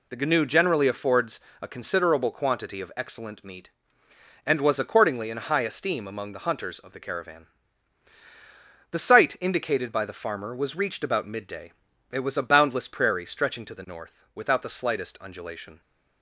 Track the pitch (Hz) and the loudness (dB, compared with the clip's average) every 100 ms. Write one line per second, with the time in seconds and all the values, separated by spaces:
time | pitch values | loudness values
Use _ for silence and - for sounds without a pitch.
0 | _ 120 143 165 139 151 180 160 139 - | _ -4 2 2 4 4 6 4 4 2
1 | 139 123 117 - - - - 123 113 190 | 4 4 2 -10 -18 -14 -12 -10 0 2
2 | 175 147 120 - 139 120 107 98 90 - | 4 4 2 0 0 0 -2 -8 -8 -8
3 | 123 - 113 107 98 92 - _ _ _ | -8 -8 -10 -12 -14 -16 -18 _ _ _
4 | _ - - - - 151 143 139 123 220 | _ -20 -20 -12 -2 2 4 2 2 2
5 | 196 123 113 113 - 151 113 - 196 147 | 2 -2 -6 -6 -2 -2 -2 -4 -4 -4
6 | 98 101 101 98 170 143 92 85 95 - | -6 -8 -8 -6 -4 -4 -6 -8 -16 -14
7 | - 87 82 80 85 _ _ _ _ _ | -8 -8 -8 -18 -20 _ _ _ _ _
8 | _ - - - - - - _ _ 165 | _ -20 -20 -20 -20 -20 -20 _ _ -6
9 | - 247 151 - 185 180 - 139 123 110 | 8 8 8 0 -2 -2 0 0 0 -2
10 | 104 - 113 104 104 123 135 160 196 - | -2 -4 -6 -4 -6 -4 -4 -2 -4 -4
11 | 131 113 98 110 98 82 85 _ _ _ | 0 0 0 -8 -8 -12 -12 _ _ _
12 | _ 131 131 143 123 143 147 123 - - | _ -4 -2 -2 6 6 6 0 -6 0
13 | 120 92 87 - 139 - 107 95 92 85 | 2 2 -4 -2 -2 -2 -10 -12 -12 -12
14 | 82 _ _ - 110 131 123 - 123 107 | -14 _ _ -8 0 0 0 -4 -2 -2
15 | 90 - 95 87 85 82 - 80 _ _ | -6 -10 -14 -10 -10 -12 -14 -20 _ _
16 | _ _ | _ _